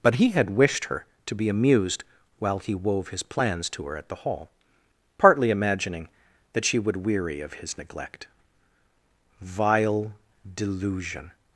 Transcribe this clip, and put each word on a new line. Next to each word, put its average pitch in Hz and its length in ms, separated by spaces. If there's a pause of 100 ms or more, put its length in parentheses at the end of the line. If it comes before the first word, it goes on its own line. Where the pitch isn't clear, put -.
But 117 140
he 220 160
had 139 180
wished 123 360
her - 200 (220)
to 117 80
be 107 140
amused 104 540 (360)
while 98 200
he 104 140
wove 98 360
his 92 140
plans 92 480
to 76 140
her 73 120
at 73 120
the - 160
Hall: 85 240 (720)
partly 143 320
imagining 98 580 (440)
that 110 120
she - 140
would 98 260
weary 90 340
of 73 140
his - 240
neglect: - 500 (1120)
vile 107 760 (380)
delusion! 92 760 (240)